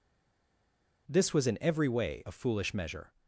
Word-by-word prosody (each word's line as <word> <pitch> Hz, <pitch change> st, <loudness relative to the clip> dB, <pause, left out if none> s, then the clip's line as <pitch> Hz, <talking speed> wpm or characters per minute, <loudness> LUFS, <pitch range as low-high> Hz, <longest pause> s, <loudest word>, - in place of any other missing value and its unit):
This 190 Hz, +2 st, +4 dB
was 150 Hz, -5 st, +3 dB
in 115 Hz, -4 st, +2 dB
every 160 Hz, -1 st, +2 dB
way 120 Hz, -2 st, -2 dB
a -, -, -11 dB
foolish 110 Hz, -7 st, -2 dB
measure. -, -, -7 dB
130 Hz, 145 wpm, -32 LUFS, 115-160 Hz, -, This